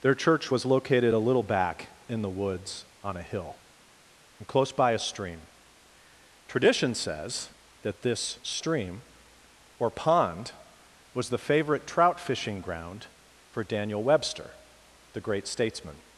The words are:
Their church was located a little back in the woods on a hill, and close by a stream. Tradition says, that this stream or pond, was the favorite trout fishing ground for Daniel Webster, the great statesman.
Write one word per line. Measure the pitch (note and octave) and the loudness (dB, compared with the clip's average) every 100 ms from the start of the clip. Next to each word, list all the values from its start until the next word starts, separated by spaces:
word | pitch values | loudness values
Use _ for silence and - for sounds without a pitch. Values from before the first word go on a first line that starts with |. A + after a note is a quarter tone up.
Their | C3 | 4
church | C3+ - D#3+ - | 4 4 4 2
was | B2+ | 0
located | B2+ C3 - C3 A#2+ | 4 2 4 4 6
a | A2 | 4
little | A2+ B2+ | 4 2
back | G#2 G2+ F2+ E2 - - - | 2 0 0 -2 -14 -18 -8
in | A2+ | -4
the | G2+ | -4
woods | F#2 G2 F#2 F#2+ - - - | -2 -2 -4 -8 -14 -16 -10
on | G2+ F#2 | -8 -8
a | |
hill, | E2+ G2+ D#2+ - - - - - - - - - | -6 -8 -8 -14 -20 -20 -20 -20 -20 -20 -20 -18
and | - | 0
close | C3+ C3+ | 2 2
by | - B2+ | 2 2
a | A2 | 2
stream. | - - F#2+ E2 D#2+ - - - - - - - - - - | -4 -8 -10 -10 -18 -20 -20 -20 -20 -20 -20 -20 -20 -20 -6
Tradition | B2+ A#2+ - C#3 | 4 4 4 0
says, | A2+ G2 D2+ F#2 - - - - - G#2+ | -2 -4 -6 -8 -8 -10 -18 -20 -8 -6
that | - | -2
this | B2+ A2+ - - | -2 -2 -4 -8
stream | - - D#3+ D#3+ F#2 F#2+ - - - - - - - - | -8 -6 -2 -2 -4 -8 -16 -20 -20 -20 -20 -20 -20 -2
or | A#2 | -2
pond, | - D#3 E3+ G#2+ E2 A2+ - - - - - - | 0 2 4 4 -2 -12 -14 -20 -20 -20 -20 -8
was | B2 A#2+ | -6 -2
the | A#2+ | -4
favorite | - D3 D3 C#3 - | 2 2 2 -2 0
trout | - F3 - | 4 4 4
fishing | - C3 - G2 | -4 -4 -4 -6
ground | F2 E2 E2 G2+ - - - - - | -6 -8 -8 -14 -16 -20 -20 -20 -10
for | - | -8
Daniel | G#2+ G#2+ G#2 G#2 | -4 -2 -2 -2
Webster, | A#2 D3+ - - - - - - - - - | 4 4 2 -10 -14 -18 -20 -20 -20 -20 -12
the | A2 | -8
great | G#2 G2+ - | -2 -2 -2
statesman. | - A2+ - E2+ C#2+ - | -2 -2 -2 -14 -16 -20